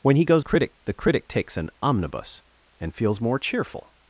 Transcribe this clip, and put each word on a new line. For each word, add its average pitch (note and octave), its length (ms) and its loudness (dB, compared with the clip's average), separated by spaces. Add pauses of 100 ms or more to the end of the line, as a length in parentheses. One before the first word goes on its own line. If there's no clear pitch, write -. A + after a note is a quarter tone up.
When C3+ 140 4
he D#3+ 100 4
goes D#3+ 200 4
critic, - 420 0
the G2+ 100 -4
critic - 340 0
takes - 280 -4
an D#2+ 140 -4 (120)
omnibus, F2+ 600 -2 (380)
and D#2+ 140 -6
feels G#2+ 260 0
more A#2 180 0
cheerful. - 560 -6 (180)